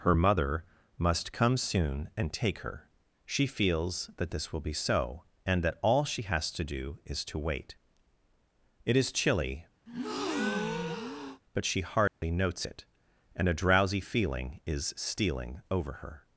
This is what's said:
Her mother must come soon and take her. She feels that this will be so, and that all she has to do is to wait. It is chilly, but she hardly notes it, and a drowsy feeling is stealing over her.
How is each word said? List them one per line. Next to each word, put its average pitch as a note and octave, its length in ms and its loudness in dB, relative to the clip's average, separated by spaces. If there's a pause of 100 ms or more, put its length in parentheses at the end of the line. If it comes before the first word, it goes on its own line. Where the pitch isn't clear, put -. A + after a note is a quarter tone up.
Her F2+ 140 6
mother E2 500 4 (340)
must E2+ 360 2
come B2 240 4
soon D2+ 580 0
and E2 160 -2
take - 280 -2
her. - 280 -10 (380)
She - 200 0
feels F2+ 720 0
that - 140 -4
this - 220 -6
will D#2+ 80 -4
be D2+ 120 -4
so, D2+ 520 -2 (200)
and F#2 200 2
that D#2+ 180 0
all C3 220 4
she - 180 -6
has F#2 300 -2
to F2 100 -4
do C#2+ 420 -6
is - 200 -6
to - 140 -6
wait. D2 360 -4 (1080)
It A#2 120 4
is C3 140 4
chilly, D#2 560 0 (1900)
but - 100 -2
she - 180 -2
hardly F2+ 500 0
notes F2+ 340 0
it, - 220 -12 (500)
and F2+ 120 4
a E2+ 60 4
drowsy F#2+ 460 4
feeling C2 640 -2
is C#2+ 320 -2
stealing B1+ 640 -2 (100)
over E2 220 0
her. - 300 -12 (140)